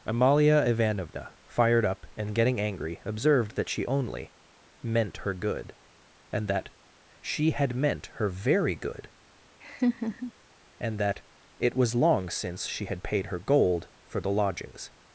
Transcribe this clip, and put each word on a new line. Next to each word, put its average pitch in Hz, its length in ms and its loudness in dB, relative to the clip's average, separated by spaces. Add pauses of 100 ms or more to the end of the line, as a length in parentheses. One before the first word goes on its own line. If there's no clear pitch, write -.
Amalia 143 600 4
Ivanovna 110 680 0 (120)
fired 117 400 2
up 95 220 -2 (100)
and 104 160 -4
getting 113 260 2
angry 90 460 -4
observed 113 500 2
that 101 140 -2
she - 160 -2
only 107 480 -2 (500)
"meant 113 360 0
her 98 160 -4
good," 92 420 -4 (560)
and 104 160 -2
that 95 220 -4 (500)
"she - 320 0
had 135 240 0
meant 120 440 -2
her 104 120 2
very 110 460 0
good," - 340 -8 (1700)
and 110 220 -4
that 101 220 0 (360)
"it 120 160 0
was 120 220 2
long 120 340 2
since - 380 -6
she - 180 -6
had 90 160 -6
paid 101 240 -2
her 90 140 -6
gold 92 480 2 (160)
for - 160 -4
the 90 100 -2
lodgings." 101 600 -4 (220)